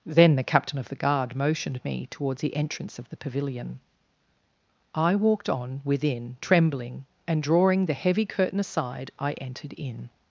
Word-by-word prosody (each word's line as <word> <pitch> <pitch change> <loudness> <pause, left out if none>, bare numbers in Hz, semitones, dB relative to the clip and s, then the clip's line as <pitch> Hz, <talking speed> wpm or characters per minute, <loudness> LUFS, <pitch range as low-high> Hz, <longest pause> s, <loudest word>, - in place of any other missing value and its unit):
Then 160 0 +8
the 130 - 0
captain 140 +1 +2
of 130 - -6
the 135 - -7
guard 135 -2 0
motioned 140 -2 -1
me 65 -2 -5
towards 135 -1 -4
the 150 - -2
entrance 150 -4 -4
of 120 - -13
the - - -12
pavilion. 130 - -5 1.1
I 165 +4 +3
walked 215 0 +2
on 130 +2 -3
within 130 -4 -1
trembling, 140 -8 +2 0.2
and 160 -2 +1
drawing 185 +5 +4
the 155 - 0
heavy 180 +9 +1
curtain 195 -1 0
aside 130 -9 -4
I 145 +1 -2
entered 135 +2 -10
in. 115 - -9
140 Hz, 165 wpm, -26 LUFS, 130-165 Hz, 1.1 s, Then